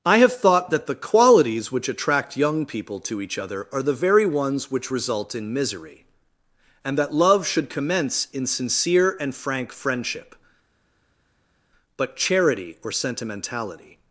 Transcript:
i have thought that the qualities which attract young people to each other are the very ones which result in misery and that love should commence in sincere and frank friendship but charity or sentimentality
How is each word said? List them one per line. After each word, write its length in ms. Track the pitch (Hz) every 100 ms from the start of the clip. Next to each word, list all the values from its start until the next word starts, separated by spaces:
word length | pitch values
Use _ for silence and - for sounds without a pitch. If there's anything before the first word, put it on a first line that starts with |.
i 140 | 175 214
have 160 | 247
thought 380 | - 196 180 180
that 160 | 156 -
the 80 |
qualities 760 | 139 - 214 247 220 123 113 107
which 160 | 127 -
attract 480 | 117 - 143 -
young 300 | 127 147 156
people 340 | 147 110 101 98
to 200 | - 107
each 160 | 98 -
other 300 | 95 98 101
are 120 | 135
the 100 | 135
very 320 | 123 180 208
ones 460 | 208 147 139 139 -
which 200 | 131 -
result 440 | 131 110 107 104
in 180 | 117 107
misery 520 | 131 131 95 80 - _ _ _ _ _ _ _ _ 135
and 120 | 139
that 140 | 143
love 340 | 151 180 202 170
should 220 | - 139
commence 600 | 147 143 180 139 - -
in 140 | 135 123
sincere 720 | - 123 - 170 180 185 185
and 160 | 143 127
frank 380 | 143 131 123
friendship 600 | - 139 127 113 - - - _ _ _ _ _ _ _ _ _ _ _ _ _ _ _ -
but 180 | 135 -
charity 640 | - 185 170 107 87 80
or 100 | 110
sentimentality 1040 | - 131 117 113 101 - 120 107 80 - _ _